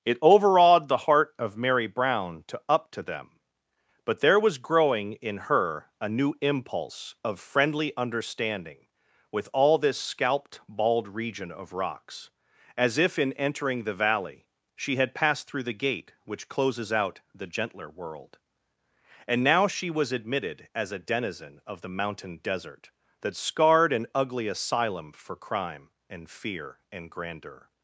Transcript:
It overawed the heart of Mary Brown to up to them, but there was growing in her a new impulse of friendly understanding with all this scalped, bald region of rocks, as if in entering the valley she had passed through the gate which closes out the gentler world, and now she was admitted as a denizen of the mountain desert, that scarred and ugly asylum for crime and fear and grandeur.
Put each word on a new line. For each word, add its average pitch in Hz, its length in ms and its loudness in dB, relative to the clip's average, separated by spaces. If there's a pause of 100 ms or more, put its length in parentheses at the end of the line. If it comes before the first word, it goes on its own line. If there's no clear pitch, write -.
It 120 180 0
overawed 175 640 8
the 131 180 0
heart 151 320 4
of 104 200 -4
Mary 123 280 2
Brown 98 640 -2
to 120 200 -10
up 156 240 2
to 98 120 -10
them, 78 360 -12 (640)
but 113 160 -2
there 175 200 8
was 208 180 2
growing 127 560 2
in 104 240 -8
her 95 520 0 (100)
a 107 100 -4
new 135 320 0
impulse 131 720 -4 (100)
of 104 160 -4
friendly 151 560 0
understanding 110 920 -6 (440)
with 104 220 -4
all 143 240 6
this 139 220 0
scalped, - 680 -4
bald 110 400 0
region 101 440 -8
of 85 220 -14
rocks, - 580 -8 (440)
as 120 220 0
if 175 220 0
in 135 140 0
entering 139 500 -4
the 104 100 -4
valley 95 540 -2 (280)
she - 200 -4
had 127 180 0
passed 151 340 0
through 135 160 -8
the 117 100 -4
gate 113 400 -6 (120)
which 104 240 -10
closes 120 420 -2
out 104 280 0 (160)
the 98 120 -10
gentler 92 420 -6
world, 80 500 -14 (880)
and 123 160 0
now 170 240 4
she 185 240 -6
was 151 200 -2
admitted 113 640 -6
as 104 180 -4
a 98 60 -8
denizen 87 680 -6
of 95 160 -12
the 92 80 -10
mountain 95 520 -6
desert, 87 480 -8 (300)
that 104 160 -6
scarred 160 560 2
and 117 220 -2
ugly 123 340 -2
asylum 95 640 -4
for - 240 -14
crime 87 540 -8 (180)
and 82 220 -16
fear 78 480 -10 (120)
and 85 200 -14
grandeur. 80 600 -12 (140)